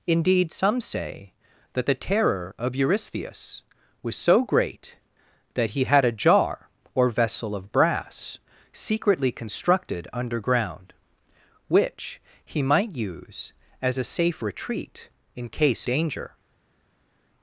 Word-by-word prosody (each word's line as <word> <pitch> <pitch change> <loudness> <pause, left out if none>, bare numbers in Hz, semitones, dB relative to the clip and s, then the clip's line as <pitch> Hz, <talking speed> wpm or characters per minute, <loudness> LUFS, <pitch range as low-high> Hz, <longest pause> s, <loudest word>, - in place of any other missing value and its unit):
Indeed 175 +1 +3
some 210 +6 +1
say 100 - -1 0.4
that 125 -1 -2
the 140 - +3
terror 125 - 0
of 125 +2 -3
Eurystheus 175 +11 -1 0.4
was - - -3
so - - +5
great - - -1 0.6
that 115 -4 0
he 135 +4 0
had 140 -1 +5
a 120 - +3
jar 110 - +3 0.3
or 125 -1 +4
vessel 115 -2 0
of 100 +1 -10
brass - - 0 0.4
secretly 200 - +1
constructed 120 - -1
underground 115 -6 -2 0.7
which - - 0 0.2
he 150 - -3
might 145 +10 +2
use 95 - -7 0.3
as 130 0 0
a 130 - 0
safe 170 0 +1
retreat 105 -3 -6 0.3
in 120 -1 -7
case 145 -2 +1
danger. 150 +4 -2
125 Hz, 115 wpm, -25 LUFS, 115-165 Hz, 0.7 s, so